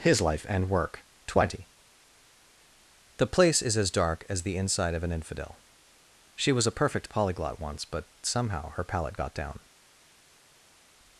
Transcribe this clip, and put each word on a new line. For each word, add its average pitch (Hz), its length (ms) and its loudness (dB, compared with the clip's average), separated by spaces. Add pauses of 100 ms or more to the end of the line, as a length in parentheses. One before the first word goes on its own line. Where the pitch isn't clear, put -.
His 170 180 6
Life 78 300 0
and 95 180 2
Work. 92 360 0 (240)
Twenty? - 400 2 (1500)
"The 127 100 2
place 175 340 6
is 113 160 -2
as 101 140 2
dark 82 400 0
as 92 140 -4
the 92 120 -2
inside 92 380 0
of 85 100 -2
an 87 80 -2
infidel." 78 460 -8 (800)
"She - 180 2
was 117 120 2
a 113 60 4
perfect - 380 0
polyglot 85 500 0
once, 76 240 -8
but - 240 -8 (140)
somehow 98 480 -4
her 87 140 -6
palate 80 340 -4
got 67 180 -6
down." 71 260 -8 (1600)